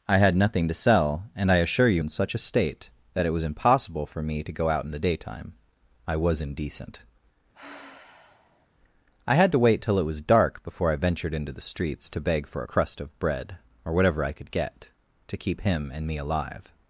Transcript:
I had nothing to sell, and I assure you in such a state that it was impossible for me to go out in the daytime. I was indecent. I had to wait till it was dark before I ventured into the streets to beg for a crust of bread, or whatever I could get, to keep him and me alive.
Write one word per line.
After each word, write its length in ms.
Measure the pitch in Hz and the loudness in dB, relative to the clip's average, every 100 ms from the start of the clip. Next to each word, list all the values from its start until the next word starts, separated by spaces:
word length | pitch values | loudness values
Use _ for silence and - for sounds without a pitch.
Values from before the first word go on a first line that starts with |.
| - | 2
I 100 | 98 | 4
had 180 | 98 | 6
nothing 320 | 87 101 92 82 | 6 2 2 0
to 60 | |
sell, 560 | 82 120 107 76 76 101 | 2 4 6 4 -2 -8
and 160 | - 95 | -2 2
I 60 | 90 | 4
assure 320 | 85 - 123 | 4 2 4
you 140 | 87 | 2
in 100 | 76 | 0
such 260 | - 98 | -2 -2
a 60 | 110 | -2
state 480 | - 120 82 - - _ _ | 0 0 -2 -4 -20 _ _
that 120 | 92 | -2
it 80 | 85 | 0
was 100 | 82 | 0
impossible 640 | 78 76 120 131 - 80 | -2 0 2 2 0 -6
for 160 | 76 - | -6 -6
me 220 | 78 78 | -4 -4
to 100 | 76 | -6
go 160 | 80 80 | -2 0
out 160 | 76 | 0
in 60 | 73 | -4
the 80 | 76 | -2
daytime. 560 | 87 80 - 57 - - _ _ _ _ - | -2 -2 -6 -12 -14 -18 _ _ _ _ -4
I 100 | 80 | 0
was 240 | 85 78 | 0 0
indecent. 640 | 71 71 73 - - - - _ _ _ _ - - - - - - - _ _ _ _ _ _ _ _ _ _ - | -4 -6 -6 -8 -12 -18 -20 _ _ _ _ -20 -20 -18 -20 -20 -20 -20 _ _ _ _ _ _ _ _ _ _ 0
I 100 | 139 | 2
had 160 | 190 | 4
to 80 | 143 | 4
wait 220 | 117 107 | 4 4
till 180 | - 98 | 2 2
it 60 | 80 | 2
was 160 | 76 | -4
dark 420 | 76 113 78 - | 4 4 4 -2
before 280 | - - 85 | -16 -2 0
I 40 | 76 | 2
ventured 380 | 90 85 80 | 0 0 -4
into 180 | 76 73 | -6 -6
the 100 | 65 | -10
streets 480 | - - 85 65 - | -10 -4 -4 -4 -6
to 80 | 87 | -4
beg 280 | 78 80 73 | -2 -2 -4
for 160 | 71 | -10
a 40 | |
crust 360 | 62 - 80 - | -2 -2 0 -4
of 160 | 71 _ | -10 _
bread, 380 | 82 69 - 90 _ _ | -4 -4 -8 -16 _ _
or 100 | 82 | -2
whatever 300 | 85 92 76 | 2 2 2
I 100 | 71 | -4
could 180 | - 71 | -6 -6
get, 400 | 90 71 _ - _ _ _ - | -4 -4 _ -20 _ _ _ -12
to 100 | - | -6
keep 240 | - 85 | -4 -2
him 300 | 104 82 71 | -2 -2 -4
and 140 | 71 78 | -6 -6
me 100 | 76 | -4
alive. 560 | 71 78 67 - - _ | -2 -4 -4 -12 -20 _